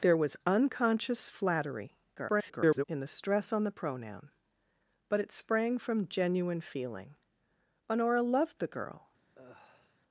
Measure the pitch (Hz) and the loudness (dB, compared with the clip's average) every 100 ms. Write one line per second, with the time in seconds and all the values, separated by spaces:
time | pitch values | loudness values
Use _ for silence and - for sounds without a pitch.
0 | 185 165 147 - - 202 269 - 233 226 | 6 4 2 0 2 4 2 2 0 2
1 | - 240 - - 190 160 147 120 101 _ | -2 -6 -6 -2 0 0 -2 -6 -10 _
2 | _ - 135 208 - - 160 143 143 151 | _ -10 0 0 0 4 4 4 0 -4
3 | 139 - - 208 202 214 208 - 156 127 | -6 -6 0 0 0 -2 -2 -2 -6 -6
4 | 110 98 143 _ _ _ _ _ _ _ | -10 -12 -16 _ _ _ _ _ _ _
5 | _ 208 202 - - 220 226 247 - 226 | _ -2 -2 -10 -2 0 2 -2 -2 -2
6 | 185 - 180 180 175 170 - 143 123 101 | -2 0 2 2 0 -4 -6 -6 -6 -8
7 | 117 147 _ _ _ _ _ _ - 226 | -12 -20 _ _ _ _ _ _ -4 -2
8 | 233 240 240 254 320 - 170 123 104 - | 0 0 2 2 0 -4 -6 -6 -10 -12
9 | - _ _ - 127 - - - _ _ | -20 _ _ -20 -20 -20 -20 -20 _ _
10 | _ | _